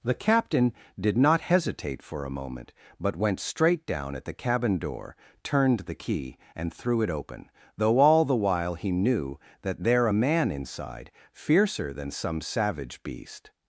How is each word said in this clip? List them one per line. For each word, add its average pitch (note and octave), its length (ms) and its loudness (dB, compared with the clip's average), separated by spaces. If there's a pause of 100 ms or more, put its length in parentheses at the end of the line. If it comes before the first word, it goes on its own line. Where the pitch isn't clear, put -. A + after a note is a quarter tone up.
The B2 120 0
captain C#3+ 580 2 (260)
did G2 180 2
not D3+ 240 6
hesitate G#2+ 600 0
for C#2+ 240 -6
a C2+ 60 -6
moment, C2 420 -8 (260)
but G2 160 -2
went G2 240 0
straight E3 460 0
down C#2 300 -4
at C2 100 -8
the - 100 -8
cabin A#2+ 440 0
door, B1+ 380 -6 (280)
turned C3 360 2
the E2+ 140 -8
key, C#2+ 440 -6 (160)
and E2+ 180 -4
threw A#2+ 300 -2
it G2 80 0
open, C2 400 -8 (280)
though A2 200 4
all D#3 260 6
the C3 120 0
while F2 400 0
he F#2+ 160 -2
knew F2+ 480 0 (220)
that F2+ 220 -6
there A#2+ 220 2
a G#2 80 2
man B2+ 400 0
inside C2+ 600 -8 (220)
fiercer D3+ 600 0
than C#2+ 180 -6
some D#2+ 300 -4
savage F2+ 640 -4
beast. - 460 -12 (180)